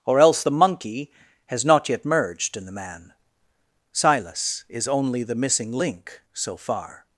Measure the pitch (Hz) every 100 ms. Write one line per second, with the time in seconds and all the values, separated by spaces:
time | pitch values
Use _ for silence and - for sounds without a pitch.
0 | - 131 160 - 147 147 190 175 110 117
1 | 147 _ _ _ _ 123 135 151 - 117
2 | 147 160 98 87 - 107 92 101 95 85
3 | 87 _ _ _ _ _ _ _ _ -
4 | 160 139 87 - - - - 113 123 139
5 | 135 123 117 117 135 - 113 123 175 90
6 | - - _ - - 90 - 104 78 -
7 | _